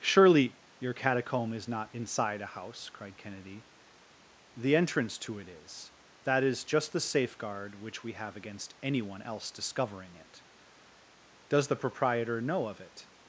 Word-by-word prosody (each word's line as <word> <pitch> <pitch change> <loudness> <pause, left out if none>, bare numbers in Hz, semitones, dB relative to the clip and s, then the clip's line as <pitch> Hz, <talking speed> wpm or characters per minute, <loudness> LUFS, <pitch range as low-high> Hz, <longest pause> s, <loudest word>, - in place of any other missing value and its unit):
"Surely 175 -10 +9 0.2
your 125 -1 -3
catacomb 125 -2 0
is 110 -1 -8
not 110 -2 -5
inside 105 -3 -2
a 105 - -10
house!" - - -11
cried 100 -1 -14
Kennedy. 95 0 -14 0.9
"The 135 +5 +2
entrance 155 -9 +3
to 110 -3 -8
it 90 -2 -15
is. - - -14 0.3
That 130 0 +4
is 130 -2 +1
just 150 +3 +1
the 175 - 0
safeguard 105 -7 -2
which 110 0 -9
we 115 -1 -8
have 105 -1 -9
against 100 -1 -11
anyone 115 -8 -2
else 110 -5 -7
discovering 95 -8 -4
it." 80 - -21 1.1
"Does 145 -1 +4
the - - +2
proprietor 120 -3 0
know 160 +11 -1
of - - -11
it?" - - -17
115 Hz, 155 wpm, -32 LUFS, 105-130 Hz, 1.1 s, Surely